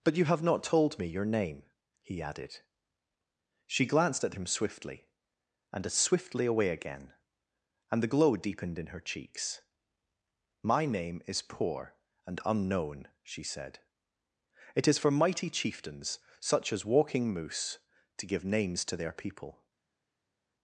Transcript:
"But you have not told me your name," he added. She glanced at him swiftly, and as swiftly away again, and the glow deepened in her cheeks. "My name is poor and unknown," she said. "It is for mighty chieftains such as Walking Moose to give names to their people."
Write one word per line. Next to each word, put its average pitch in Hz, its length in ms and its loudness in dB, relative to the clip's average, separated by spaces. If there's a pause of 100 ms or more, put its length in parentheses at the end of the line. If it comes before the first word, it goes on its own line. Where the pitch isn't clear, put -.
"But 156 120 4
you 175 100 6
have 156 160 4
not 160 220 4
told 156 340 4
me 95 80 -2
your 87 200 -2
name," 95 380 0 (380)
he 90 200 -6
added. 73 400 -8 (1040)
She - 180 2
glanced 147 380 2
at 101 100 -2
him 92 140 -6
swiftly, - 600 -4 (640)
and 95 140 -6
as 107 80 -4
swiftly - 540 0
away 110 220 4
again, 69 440 -6 (800)
and 117 100 2
the 113 120 0
glow 139 260 6
deepened 90 420 -4
in 80 80 -8
her 82 140 -10
cheeks. - 600 -10 (1000)
"My 123 220 2
name 87 420 -2
is 95 140 -4
poor 73 540 -4 (320)
and 90 180 -6
unknown," 92 640 -2 (140)
she - 200 -12
said. 69 380 -10 (960)
"It 135 120 2
is 147 120 6
for 147 120 4
mighty 165 380 2
chieftains - 680 -6 (220)
such - 320 0
as 101 120 -4
Walking 123 480 4
Moose - 460 -6 (400)
to - 80 -10
give 87 180 -2
names 95 420 0
to 90 120 -6
their 82 160 -6
people." - 520 -10 (1000)